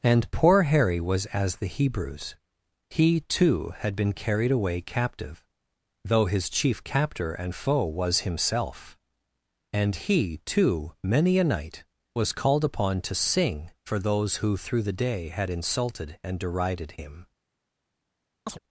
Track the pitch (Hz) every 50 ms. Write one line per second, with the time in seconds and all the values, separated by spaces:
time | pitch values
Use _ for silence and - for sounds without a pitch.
0 | - 120 120 120 113 - - - - 165 190 196 175 139 156 151 123 92 87 87
1 | 85 90 95 95 98 - - 101 98 95 - - 104 92 - - 139 135 - 95
2 | 82 69 73 73 - - - _ _ _ _ _ _ _ _ _ _ _ - -
3 | 160 165 170 165 - _ - - 180 170 107 78 78 82 85 - - 107 98 101
4 | 104 101 101 - - 113 104 107 117 123 135 120 101 90 85 90 - - - 123
5 | 120 - - - 80 71 76 - _ _ _ _ _ _ _ _ _ _ _ _
6 | _ 95 113 110 107 90 101 98 - - - - - 139 110 - - - - 135
7 | 151 151 - - 87 80 - - 90 90 87 - - 135 147 139 101 82 78 87
8 | 90 90 87 - - 92 85 82 - - 110 120 107 67 - - - - - _
9 | _ _ _ _ _ _ _ _ _ _ _ _ _ _ - 104 104 101 95 -
10 | - - 208 170 107 87 82 - _ - - 208 196 135 90 80 76 80 - _
11 | - 92 107 139 170 180 185 185 180 156 110 78 76 78 - - - _ _ _
12 | _ _ _ 117 110 - - - - 139 143 151 151 143 - - 104 95 95 95
13 | - - - - - - - 180 180 127 80 76 80 - _ _ _ - 110 101
14 | 95 107 104 104 104 101 - - - 107 101 95 - - 123 120 104 101 95 95
15 | 127 127 117 92 82 78 - - 98 90 90 85 85 - - 131 123 123 - -
16 | 82 76 80 _ - 90 90 87 95 90 87 90 90 92 92 85 82 76 - -
17 | 76 76 76 82 90 _ _ _ _ _ _ _ _ _ _ _ _ _ _ _
18 | _ _ _ _ _ _ _ _ _ 220 - - _ _